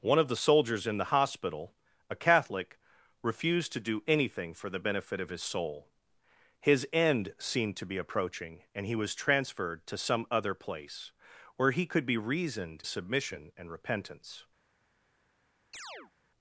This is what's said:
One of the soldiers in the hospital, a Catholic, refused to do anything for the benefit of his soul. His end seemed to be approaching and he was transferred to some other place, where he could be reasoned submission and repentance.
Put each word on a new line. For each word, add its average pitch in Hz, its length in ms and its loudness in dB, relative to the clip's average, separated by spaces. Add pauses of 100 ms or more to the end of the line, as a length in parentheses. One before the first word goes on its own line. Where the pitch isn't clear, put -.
One 131 160 6
of 156 120 4
the 120 60 2
soldiers 117 520 4
in 107 100 0
the 98 160 0
hospital, 92 600 0 (360)
a - 60 -4
Catholic, 147 640 4 (420)
refused 160 520 0
to 123 60 -4
do 110 280 -2
anything 110 480 0
for - 120 -10
the 92 120 -4
benefit 98 420 -2
of 90 80 -4
his 87 140 -8
soul. 76 460 -4 (680)
His 143 360 4
end 151 440 2
seemed 110 380 -2
to 90 100 -8
be 95 120 -4
approaching 87 640 -4 (120)
and 101 120 -6
he 117 100 -2
was 107 180 -2
transferred 104 720 -2
to 101 120 -6
some 117 340 0
other 104 220 0
place, - 580 -10 (460)
where 131 140 4
he 165 140 0
could 151 200 0
be 120 100 2
reasoned 110 680 -4
submission 92 760 -6
and 85 120 -14
repentance. - 760 -8 (1900)